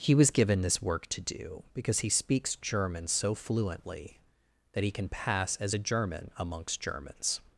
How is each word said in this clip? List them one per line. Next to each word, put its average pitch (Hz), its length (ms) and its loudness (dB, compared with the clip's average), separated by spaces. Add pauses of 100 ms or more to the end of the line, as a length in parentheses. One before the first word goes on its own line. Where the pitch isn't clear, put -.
He 147 140 6
was 143 160 8
given 101 320 4
this 87 180 0
work 85 280 -2
to - 120 -4
do - 400 -8 (140)
because 113 240 0
he 110 100 -2
speaks - 460 0
German 90 500 -2
so 104 300 0
fluently 98 840 -4 (540)
that 101 100 0
he 104 60 2
can 98 180 -4
pass 95 500 -2
as 104 180 -2
a 107 60 0
German 104 580 -2
amongst 85 420 -6
Germans. - 640 -6 (160)